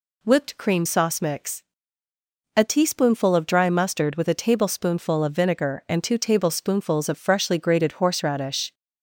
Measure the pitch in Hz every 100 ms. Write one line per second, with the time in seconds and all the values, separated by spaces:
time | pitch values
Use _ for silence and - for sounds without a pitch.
0 | _ _ 214 277 - - - 180 170 185
1 | 165 - 156 143 - - _ _ _ _
2 | _ _ _ _ _ - 214 294 311 -
3 | 247 220 196 175 160 180 180 175 185 -
4 | 151 147 165 165 - 233 196 - 180 170
5 | - 156 151 147 180 170 143 139 - 170
6 | - 233 - 214 175 - - 196 - 151
7 | 151 151 - 196 - 175 170 170 156 -
8 | 180 180 156 139 135 - - _ _ _